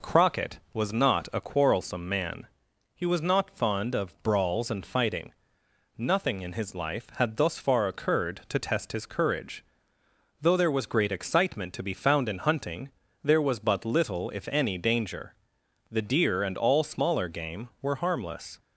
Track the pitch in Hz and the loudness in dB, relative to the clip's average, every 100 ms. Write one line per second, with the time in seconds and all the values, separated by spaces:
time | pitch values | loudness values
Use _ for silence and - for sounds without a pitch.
0 | - 165 180 - - - _ 113 104 110 | 4 4 4 2 -8 -10 _ -4 -2 2
1 | 135 87 - 101 - 143 143 98 - 87 | 4 2 -2 -6 -2 2 4 2 0 -8
2 | 87 98 85 82 - _ _ _ _ _ | -2 -2 -2 -8 -14 _ _ _ _ _
3 | 175 175 165 190 190 - 113 98 113 123 | -2 0 2 0 0 -2 0 0 0 -2
4 | 95 _ - 104 90 98 - 101 - 127 | -4 _ 2 2 2 0 -2 -6 -2 0
5 | 117 90 - _ _ _ _ _ _ - | 0 -2 -8 _ _ _ _ _ _ -6
6 | 123 190 139 98 90 87 101 92 80 82 | 0 0 0 -2 -4 -4 -4 -4 -4 -4
7 | - - 120 110 160 - - 127 98 - | -8 -2 0 2 0 2 2 2 2 -2
8 | - 151 87 95 - 139 - 107 - 110 | 0 0 0 -6 -4 -4 -2 -2 -2 -8
9 | - - 160 92 - - _ _ _ _ | -6 -2 0 0 -6 -16 _ _ _ _
10 | _ _ _ _ 160 180 175 135 123 117 | _ _ _ _ 2 4 4 2 2 2
11 | 104 95 - 160 190 - 92 - 98 92 | 2 0 0 0 0 -4 -8 -6 -8 0
12 | 139 143 113 95 147 160 - 85 135 _ | 2 2 2 0 0 -2 -4 -8 -10 _
13 | _ _ 139 156 139 117 110 98 113 139 | _ _ 2 4 4 2 2 2 2 0
14 | 160 90 101 101 - 147 123 90 113 117 | 0 -2 -2 -4 -2 0 0 0 2 0
15 | 104 85 - _ _ _ _ _ _ 110 | 0 -8 -12 _ _ _ _ _ _ -4
16 | 104 143 147 95 98 90 113 143 151 - | 0 2 2 2 0 0 2 2 0 0
17 | 151 143 90 85 80 85 120 _ 139 139 | 0 2 -2 -4 -8 -8 -12 _ -4 -2
18 | 175 156 87 80 - - _ | -2 -2 -4 -8 -12 -18 _